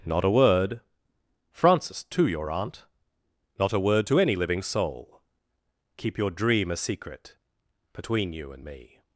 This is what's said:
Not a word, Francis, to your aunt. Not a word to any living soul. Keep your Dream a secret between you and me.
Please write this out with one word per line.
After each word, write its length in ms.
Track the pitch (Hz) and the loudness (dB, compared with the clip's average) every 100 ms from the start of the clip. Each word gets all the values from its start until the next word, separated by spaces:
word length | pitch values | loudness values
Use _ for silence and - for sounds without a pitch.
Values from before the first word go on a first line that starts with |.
Not 200 | 82 82 | -2 0
a 40 | 95 | 2
word, 500 | 113 127 92 98 117 _ _ _ _ _ _ _ | 4 6 4 0 -6 _ _ _ _ _ _ _
Francis, 520 | - 170 180 - - | 2 4 4 0 -14
to 220 | - - 160 | -6 0 0
your 220 | 80 78 | 0 -4
aunt. 360 | 82 113 - _ _ _ _ _ _ _ - | -4 -4 -10 _ _ _ _ _ _ _ -2
Not 140 | 98 | 0
a 60 | 104 | 2
word 280 | 98 107 | 4 2
to 140 | 104 147 | 4 2
any 160 | 180 | 2
living 280 | 92 87 90 | 0 -2 -2
soul. 580 | - 110 85 62 - _ _ _ _ _ _ _ _ - | -2 -4 -4 -6 -18 _ _ _ _ _ _ _ _ -8
Keep 200 | 113 107 | -8 -2
your 140 | 101 | -4
Dream 400 | 85 113 113 87 | -2 0 0 0
a 60 | 85 | -4
secret 580 | - 101 - 67 - _ _ _ _ _ _ | -6 -8 -10 -18 -20 _ _ _ _ _ _
between 380 | - - 113 92 | -16 -4 -4 -4
you 220 | 80 69 | -8 -12
and 120 | 67 | -14
me. 360 | 73 69 62 _ _ | -16 -16 -20 _ _